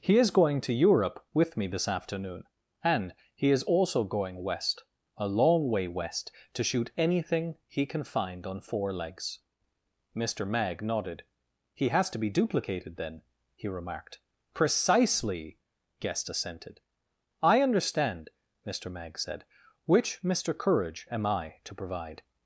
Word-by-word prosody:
"He 195 +4 +6
is 240 -5 +6
going 155 -7 +5
to 125 - -1
Europe 155 - +4
with 165 +1 +2
me 105 -3 -2
this 95 0 -2
afternoon 95 -3 -5 0.4
and 115 - +1 0.2
he 140 0 +3
is 135 -2 +4
also 180 -1 +3
going 95 -2 -4
West, 95 - -2 0.3
a 105 - -3
long 145 +9 +4
way 95 -5 0
west, 85 -1 -5 0.2
to - - -1
shoot 120 -1 0
anything 165 -1 +1
he 140 - -1
can 150 +1 -5
find 90 -7 -4
on 95 +1 -7
four 100 -3 -3
legs." 85 -3 -6 0.7
Mister 115 -1 -2
Magg 110 +3 -2
nodded. 110 -2 -4 0.5
"He - - +1
has - - +3
to - - -7
be 110 -2 -2
duplicated 95 - -1
then!" 80 -2 -8 0.3
he - - -8
remarked. 90 -3 -8 0.4
"Precisely," 100 - +4 0.4
Guest - - -3
assented. 85 -2 -5 0.6
"I 230 +10 +8
understand," 150 - +1 0.3
Mister - - -6
Magg 85 -3 -11
said. - - -5 0.4
"Which - - +3
Mister 180 -3 0
Courage 95 - 0
am 110 -3 -2
I 80 -6 -3
to - - -12
provide?" 85 -5 -8
110 Hz, 145 wpm, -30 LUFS, -, 0.7 s, I